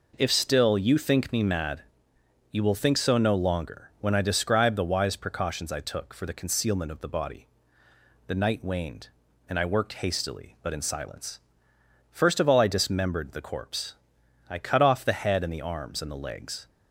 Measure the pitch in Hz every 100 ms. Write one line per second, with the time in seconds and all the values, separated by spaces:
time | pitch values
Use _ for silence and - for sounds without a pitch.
0 | _ - 131 - - 131 117 104 98 151
1 | - 139 - 117 101 85 78 71 _ _
2 | _ _ _ _ _ 107 104 101 143 139
3 | - 120 110 98 90 87 80 - - _
4 | 104 101 98 95 - 113 120 104 87 92
5 | 98 - 95 - 90 - 80 76 - 85
6 | - - 85 - 87 - 113 98 78 76
7 | 76 82 71 - _ _ _ _ _ _
8 | _ _ - 95 104 113 92 90 80 55
9 | - _ _ _ _ 87 87 107 107 -
10 | 95 - - 52 50 _ 85 78 - 76
11 | 53 - - - _ _ _ _ _ _
12 | _ - 170 - 147 127 110 98 - 95
13 | 95 85 69 76 - 67 - - - -
14 | _ _ _ _ _ 87 - 131 139 127
15 | - 104 104 98 87 80 78 80 62 -
16 | 76 71 69 52 - - - _ _